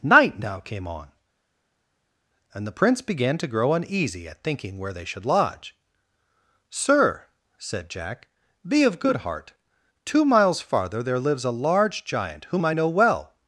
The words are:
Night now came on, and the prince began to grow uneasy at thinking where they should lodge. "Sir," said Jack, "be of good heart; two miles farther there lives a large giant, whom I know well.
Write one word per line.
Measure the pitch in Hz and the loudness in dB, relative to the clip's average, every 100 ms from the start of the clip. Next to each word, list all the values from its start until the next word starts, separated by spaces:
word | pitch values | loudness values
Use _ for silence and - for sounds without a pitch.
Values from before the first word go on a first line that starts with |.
Night | 143 285 233 104 | 8 6 6 -2
now | 110 95 | -8 -8
came | - 104 90 | -10 -10 -8
on, | 80 71 _ _ _ _ _ _ _ _ _ _ _ _ _ _ | -10 -14 _ _ _ _ _ _ _ _ _ _ _ _ _ _
and | 101 104 | -10 -10
the | - | 2
prince | 208 247 | 2 2
began | - 165 123 165 | -2 -2 0 0
to | 147 | -2
grow | 110 127 | 0 0
uneasy | 165 170 196 135 90 82 | 0 -2 -4 -4 -6 -14
at | 76 | -10
thinking | - 101 98 95 | -8 -6 -8 -8
where | 95 | -8
they | 87 | -8
should | 85 98 | -10 -8
lodge. | 110 185 131 - - _ _ _ _ _ _ _ _ _ _ | -2 0 0 -6 -20 _ _ _ _ _ _ _ _ _ _
"Sir," | - - 285 147 - _ _ _ _ | -8 0 4 2 0 _ _ _ _
said | - 98 82 | -8 -8 -8
Jack, | 95 85 117 _ _ _ _ 175 | -10 -10 -10 _ _ _ _ -2
"be | 294 | 2
of | 269 175 | 2 2
good | 269 123 | -2 -2
heart; | 90 78 - _ _ _ _ _ | -4 -8 -12 _ _ _ _ _
two | - 294 | 0 2
miles | 294 226 196 165 | 6 6 6 2
farther | - 117 92 110 | 0 0 0 -2
there | 123 127 | -2 0
lives | 135 139 | 0 0
a | 123 | -2
large | 117 143 185 208 - | -2 0 2 2 -2
giant, | - 127 92 76 - | -4 -4 -4 -8 -6
whom | 180 | -2
I | 160 | 0
know | 160 160 | 0 0
well. | 170 233 101 69 _ | 4 2 2 -6 _